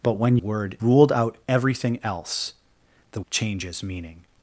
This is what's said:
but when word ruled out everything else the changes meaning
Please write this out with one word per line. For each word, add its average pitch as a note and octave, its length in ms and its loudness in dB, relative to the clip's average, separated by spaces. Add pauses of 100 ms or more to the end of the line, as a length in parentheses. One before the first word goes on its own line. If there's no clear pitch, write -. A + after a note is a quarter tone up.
but A2+ 140 2
when A#2+ 200 4
word G#2 460 -4
ruled C3 300 6
out A#2 260 0 (120)
everything B2+ 540 0
else - 520 -8 (580)
the G#2+ 160 -8
changes F#2 540 -6
meaning E2+ 380 -12 (220)